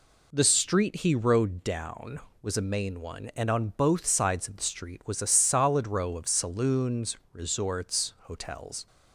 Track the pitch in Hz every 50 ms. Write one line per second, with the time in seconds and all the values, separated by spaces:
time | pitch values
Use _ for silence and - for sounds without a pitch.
0 | _ _ _ _ _ _ - 139 139 - - - - - 175 190 214 196 - 175
1 | - 180 147 120 107 120 117 117 113 101 92 90 _ - 90 80 80 80 - -
2 | - 110 131 147 - - _ _ - 107 98 107 98 98 101 104 98 98 92 87
3 | 82 82 87 95 104 117 _ - 113 110 113 117 110 104 - - 139 151 175 175
4 | - - - - 113 92 92 90 - - 104 - - - - - 90 87 90 -
5 | - - 101 - 101 - - - - - - 127 131 143 143 143 113 107 101 98
6 | 90 90 85 82 80 - - - - 87 87 104 127 135 131 131 127 123 120 117
7 | 113 - - - _ _ _ 90 85 - - - 101 95 92 90 90 - - -
8 | - - - _ - - 87 - - - - - - - - - - _ _ _
9 | _ _